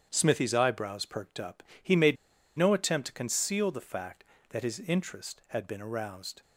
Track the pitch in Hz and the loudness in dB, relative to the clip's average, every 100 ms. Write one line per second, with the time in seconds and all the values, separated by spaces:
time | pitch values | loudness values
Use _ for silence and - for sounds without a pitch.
0 | _ - 156 143 123 120 127 113 104 101 | _ 2 4 4 2 4 4 2 -8 -8
1 | - 113 98 - 92 - - - - 180 | -8 -8 -10 -10 -10 -12 -20 -16 2 6
2 | 156 127 _ _ _ 147 185 196 - 160 | 6 4 _ _ _ 2 4 4 0 -2
3 | 127 - 123 - - 202 202 135 - 98 | -4 -8 -4 -2 -2 0 -2 -4 -8 -8
4 | 92 - - _ _ 117 120 110 185 180 | -8 -14 -20 _ _ -4 -4 -6 0 0
5 | - 98 - - _ 117 98 101 107 113 | -2 -12 -14 -16 _ -6 -6 -10 -6 -6
6 | 107 95 92 - _ | -6 -10 -14 -14 _